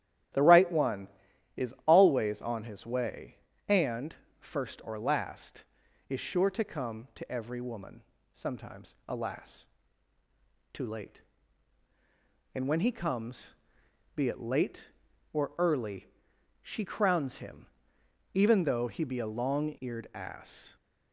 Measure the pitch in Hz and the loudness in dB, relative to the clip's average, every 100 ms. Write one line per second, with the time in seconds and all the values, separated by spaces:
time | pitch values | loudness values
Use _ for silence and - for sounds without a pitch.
0 | _ _ _ - 147 175 180 165 131 98 | _ _ _ 4 10 10 10 2 0 -2
1 | 98 - _ _ _ - 127 - - 175 | -8 -18 _ _ _ -6 -6 -2 6 8
2 | 190 135 107 107 - 113 113 101 117 123 | 8 6 0 -2 -6 -6 -6 -12 -6 -2
3 | 117 - - - _ _ - 202 139 117 | -2 -6 -16 -20 _ _ 0 2 2 -2
4 | 147 - _ _ - 147 123 - - 110 | -6 -12 _ _ -8 -6 -6 -8 -8 -4
5 | 120 143 95 - - - - _ _ _ | 0 0 -2 -10 -18 -20 -20 _ _ _
6 | _ 127 - 180 196 208 - 151 123 110 | _ -6 -2 0 0 0 -4 -4 -6 -6
7 | 120 - - 123 110 123 123 110 98 98 | -14 -14 -6 -6 -4 -6 -6 -8 -12 -16
8 | _ _ _ - 151 127 107 98 98 - | _ _ _ -10 -8 -8 -10 -14 -18 -20
9 | - 120 110 98 - - - _ _ _ | -8 -6 -6 -8 -16 -20 -20 _ _ _
10 | _ _ _ _ _ _ _ - 117 110 | _ _ _ _ _ _ _ -8 -6 -6
11 | - - _ _ _ _ _ _ _ _ | -10 -16 _ _ _ _ _ _ _ _
12 | _ _ _ _ _ 131 131 160 220 220 | _ _ _ _ _ -6 -2 0 0 -2
13 | 175 123 113 127 - _ _ _ _ _ | -4 -2 -6 -10 -16 _ _ _ _ _
14 | _ - 131 - 113 135 202 - - _ | _ -2 -2 -2 -2 0 0 -4 -20 _
15 | _ _ _ 151 143 - 175 143 110 95 | _ _ _ -4 -2 0 0 2 -2 -6
16 | - _ _ _ _ _ - - 196 - | -12 _ _ _ _ _ -10 -8 -6 0
17 | 202 175 135 - 113 73 - _ _ _ | 2 2 -2 -6 -12 -14 -20 _ _ _
18 | _ _ _ 196 202 208 156 120 120 - | _ _ _ 2 6 6 4 0 -2 -2
19 | 139 123 110 110 127 143 151 - 123 117 | -4 -2 -4 -2 0 0 -2 -4 -6 -6
20 | - 107 95 - - - - - _ _ | -8 -10 -10 -10 -14 -14 -16 -20 _ _
21 | _ | _